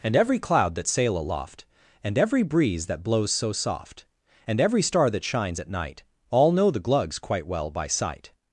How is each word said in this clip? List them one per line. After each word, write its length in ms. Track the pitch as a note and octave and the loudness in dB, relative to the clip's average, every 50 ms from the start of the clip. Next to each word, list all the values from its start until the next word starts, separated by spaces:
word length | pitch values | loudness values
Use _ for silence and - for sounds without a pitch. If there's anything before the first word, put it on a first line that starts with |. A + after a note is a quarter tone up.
| - | -2
And 120 | A2 A2+ | 2 4
every 240 | D#3+ A3+ A#3+ C4+ A#3 | 4 4 4 0 -2
cloud 360 | - - F3 C#3+ G2 F2 E2 | 0 2 2 4 4 2 0
that 120 | F2+ E2 | -4 -4
sail 300 | - - C3 B2 A#2 G2 | -2 0 2 2 2 0
aloft, 480 | E2+ D#2 D2+ F2+ C#2+ C2+ - - - - _ _ _ _ _ _ _ - | -2 -2 -4 -4 -6 -6 -10 -14 -20 -20 _ _ _ _ _ _ _ -6
And 140 | G#2 G2+ | -2 2
every 260 | B2 F#3+ A3 C#4 C4 A3 | 2 2 4 4 0 2
breeze 440 | D3 D3 E3+ D#3 A2 F2 D#2+ E2 | 2 4 2 4 4 2 -2 -4
that 160 | - E2+ D#2 F2 | -4 -6 -6 -2
blows 280 | A2 A2+ A2 G#2+ G2+ | 0 0 2 2 0
so 220 | - - A#2 A2 G#2 | -2 -2 -2 -4 -4
soft, 520 | - - A#2+ F2+ C2 - - - - - _ _ _ _ _ _ _ _ | -4 -4 -4 -4 -6 -8 -16 -20 -20 -20 _ _ _ _ _ _ _ _
And 120 | - A2 A2 | -2 0 2
every 220 | D3 G#3+ B3 A3 | 2 2 2 0
star 300 | E3+ - - F3+ D3+ B2 | 0 2 2 2 2 2
that 120 | G#2 F#2+ | 0 -2
shines 380 | - - - A#2+ G#2 F#2 E2+ F#2+ | -6 -4 -4 -2 -2 -4 -4 -6
at 100 | E2 F2 | -8 -6
night, 340 | F#2+ F2+ D#2+ C#2 C#2 - _ _ _ _ _ _ | -6 -6 -6 -6 -10 -16 _ _ _ _ _ _
All 220 | A#2+ B2 C#3+ E3 | 2 4 4 4
know 180 | F3 F#3 G3+ G3+ | 4 4 2 2
the 100 | C#3+ G#2+ | 2 0
Glugs 380 | E2 A#2 C3+ C#3+ G2 D#2+ - - | -2 0 0 0 0 -2 -8 -12
quite 280 | - - G#2+ F#2 D2 | -6 -4 -4 -4 -4
well 240 | F2 F2+ E2 D2+ D#2 | -6 -6 -6 -6 -6
by 180 | D2 E2+ D#2 D2 | -6 -8 -6 -4
sight. 460 | - - - F2 D2 - - - _ _ _ _ | -4 -4 -4 -6 -6 -10 -18 -20 _ _ _ _